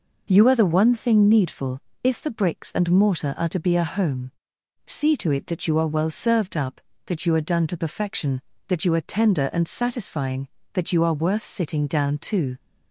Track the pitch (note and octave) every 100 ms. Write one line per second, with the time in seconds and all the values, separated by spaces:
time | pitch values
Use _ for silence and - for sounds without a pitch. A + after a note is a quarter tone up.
0 | _ _ - F#3+ A3+ B3+ F#3 E3+ A3+ A#3
1 | B3 A3 G#3 A3 F3 - C3 C3 _ _
2 | C4 B3 D4 A3+ F#3 - - F3+ E3+ F3+
3 | G#3 F3 C#3+ - E3 F3 F3 F3 E3 G3+
4 | E3+ C3 B2+ _ _ _ _ _ - -
5 | D4+ D4+ E3 C#3 - E3+ - D#3 D#3+ D#3
6 | D#3+ - A#3 A#3 F#3+ D#3+ C3 - _ _
7 | - E3+ E3+ D#3+ D3+ E3+ D#3+ E3+ D#3+ -
8 | G#3 - C#3+ C3 _ - _ F3 F3+ E3
9 | - - A3+ E3 C#3 E3+ E3+ - B3 A#3+
10 | - - C3+ C3 C3+ - - - - E3+
11 | E3 D3+ E3 G#3 - - D#3+ D3+ D3 D#3
12 | C#3+ D3 - G3+ C3+ B2+ _ _ _